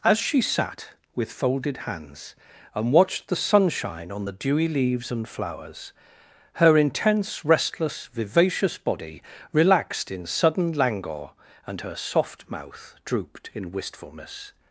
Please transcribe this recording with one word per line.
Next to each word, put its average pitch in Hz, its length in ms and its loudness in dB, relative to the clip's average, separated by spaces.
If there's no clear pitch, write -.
As 208 140 6
she - 240 0
sat, - 540 -4
with 117 180 -2
folded 131 460 -2
hands, 78 580 -10
and 113 180 0
watched 175 360 4
the 185 80 -2
sunshine 98 760 2
on 101 140 -4
the 98 80 -4
dewy 143 380 0
leaves 127 420 0
and 113 180 -4
flowers, 82 640 -10
her 160 160 8
intense, 196 680 2
restless, 143 640 0
vivacious 156 720 0
body 80 460 -4
relaxed 165 580 2
in 90 160 -6
sudden 170 460 0
languor 92 580 -2
and 98 160 -6
her 90 140 -8
soft - 520 -2
mouth - 460 -12
drooped - 500 -6
in 95 160 -6
wistfulness. - 840 -10